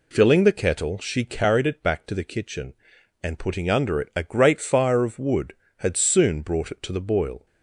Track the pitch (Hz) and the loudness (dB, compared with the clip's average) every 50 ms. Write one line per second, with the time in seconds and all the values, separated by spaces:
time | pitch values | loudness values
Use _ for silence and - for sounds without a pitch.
0 | _ _ - - 107 113 143 175 196 208 - - - 87 76 - 80 76 92 104 | _ _ 2 4 6 6 6 6 4 2 2 2 -2 -2 0 0 -4 -6 -6 -6
1 | - - - 123 120 _ - - 117 104 110 123 131 151 151 _ - 90 78 - | -10 -6 -4 -4 -4 _ -4 0 2 2 2 2 0 -2 -6 _ -2 -2 -2 -2
2 | _ - 101 95 87 - - 113 104 - - 76 67 65 - _ _ _ _ _ | _ -8 -6 -6 -6 -6 -8 -8 -8 -8 -10 -10 -10 -12 -14 _ _ _ _ _
3 | _ _ _ _ - 82 80 - - 98 82 92 85 90 101 127 143 104 82 71 | _ _ _ _ -8 -8 -6 -4 -6 -4 -4 -2 0 0 2 2 2 0 0 -2
4 | - _ _ 87 87 _ - 113 127 151 156 - - - - 127 131 127 123 120 | -2 _ _ -8 -6 _ 2 4 4 4 4 0 -2 0 2 2 2 2 2 2
5 | 123 117 - - 131 139 127 85 67 - - _ _ _ _ _ - 95 90 - | 0 -2 -4 -6 -2 -2 0 -2 -2 -6 -14 _ _ _ _ _ -4 -4 -2 0
6 | - - - 190 170 110 82 76 76 - 85 80 78 - - _ - - 92 92 | -2 2 2 4 2 2 0 -2 -4 -4 -4 -4 -4 -6 -10 _ -10 -8 -6 -6
7 | 92 104 110 101 82 67 62 62 _ _ _ _ | -4 0 0 0 0 -2 -6 -12 _ _ _ _